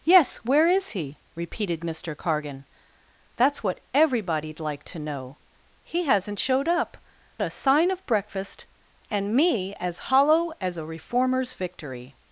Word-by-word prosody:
"Yes, 345 -4 +7
where 285 +7 +4
is 385 +2 +2
he?" 150 -7 -5 0.2
repeated 170 0 -3
Mister 165 -1 -5
Cargan. 150 -4 -3 0.7
"That's 275 +4 +3
what 190 -4 -2
everybody'd 185 - +2
like 150 -2 -4
to 170 - -8
know. 140 -2 -6 0.5
He 350 +1 -2
hasn't 205 -5 +1
showed 265 +3 +2
up. 345 +1 +1 0.4
A - - 0
sign 300 +6 +3
of 380 0 -4
breakfast, 205 -3 -2 0.4
and 205 +1 -1
me 235 - +3
as 180 +6 -4
hollow 310 +5 +5
as 180 -2 -2
a 160 - -5
reformer's 250 +10 -1
victory." 135 - -8
205 Hz, 140 wpm, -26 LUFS, -, 0.7 s, Yes